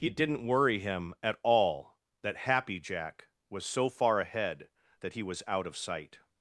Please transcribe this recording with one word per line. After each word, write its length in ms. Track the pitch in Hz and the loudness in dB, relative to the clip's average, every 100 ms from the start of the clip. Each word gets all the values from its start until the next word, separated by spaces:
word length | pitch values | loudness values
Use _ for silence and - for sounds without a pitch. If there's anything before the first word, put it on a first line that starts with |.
It 140 | 156 | -2
didn't 320 | 101 156 143 117 | 0 0 0 2
worry 320 | 127 139 104 | 4 4 2
him 340 | 101 92 85 - | 0 -2 -4 -4
at 160 | 110 - | -4 0
all 560 | 117 117 95 71 - _ _ _ | 6 6 6 2 -10 _ _ _
that 120 | 104 | -6
Happy 440 | - 135 131 131 92 | -4 0 0 0 -8
Jack 480 | 76 87 80 - _ _ _ | -6 -6 -6 -12 _ _ _
was 160 | 98 - | -10 -4
so 200 | 135 127 | 0 0
far 320 | - 120 104 | 2 2 4
ahead 480 | 90 113 98 76 - _ _ _ | 0 -2 -4 -4 -14 _ _ _
that 140 | 92 | -8
he 100 | 117 | -6
was 180 | 95 87 - | -6 -6 -4
out 180 | 95 | -2
of 100 | 87 | -2
sight. 440 | - - 82 76 - _ _ | -8 -6 -6 -8 -20 _ _